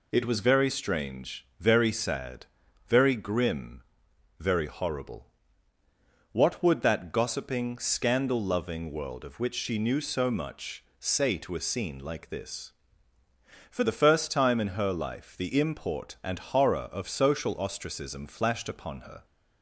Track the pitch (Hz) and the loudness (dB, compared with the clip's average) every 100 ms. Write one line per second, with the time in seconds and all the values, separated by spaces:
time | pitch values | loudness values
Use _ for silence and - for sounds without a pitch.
0 | _ - 113 107 113 135 135 - - 82 | _ 0 2 2 4 4 4 -2 -2 -2
1 | 69 65 64 - _ _ 101 113 113 - | -2 -8 -12 -14 _ _ 4 6 4 0
2 | - 69 64 62 - _ _ _ _ 120 | -4 -4 -6 -12 -18 _ _ _ _ 6
3 | 135 120 95 110 120 78 58 60 _ _ | 6 2 -2 0 2 0 -6 -16 _ _
4 | _ _ _ _ 87 90 73 - 87 71 | _ _ _ _ 0 0 0 -4 -4 -4
5 | 65 57 - _ _ _ _ _ _ _ | -8 -14 -16 _ _ _ _ _ _ _
6 | _ _ _ 107 156 - 175 143 120 104 | _ _ _ 4 4 6 4 4 4 2
7 | 87 113 120 - - 127 120 120 - - | 0 0 0 -2 -4 -4 -4 -6 -4 0
8 | 120 127 135 120 98 90 85 82 82 76 | 2 2 2 0 2 0 0 -6 -6 -6
9 | 67 64 71 - 120 - - 110 110 139 | -6 -8 -12 -4 -4 -4 -4 -2 0 0
10 | 151 - 127 107 67 - - - _ _ | -2 -2 0 -2 -4 -10 -12 -14 _ _
11 | - - 139 85 - 82 - 127 95 67 | -4 0 2 0 -4 -6 -4 -4 -4 -6
12 | 69 80 - 73 - - - _ _ _ | -8 -8 -8 -10 -8 -12 -14 _ _ _
13 | _ _ _ _ _ - - - 226 - | _ _ _ _ _ -20 -12 -2 -2 6
14 | 151 160 - 147 131 120 104 92 101 87 | 6 6 2 2 4 4 0 0 0 0
15 | 69 60 - - 90 135 156 151 92 73 | -4 -8 -16 -8 0 2 0 -2 -4 -4
16 | - - - 90 - 131 135 76 58 95 | -8 -10 -6 -6 -2 2 4 2 -2 -8
17 | 92 - 139 143 120 92 98 - - - | -8 2 2 4 -2 -2 -4 -4 -10 -8
18 | 69 69 71 - 113 113 - - - 67 | -10 -10 -12 -2 -2 -2 -6 -8 -10 -10
19 | - - _ _ _ _ | -14 -18 _ _ _ _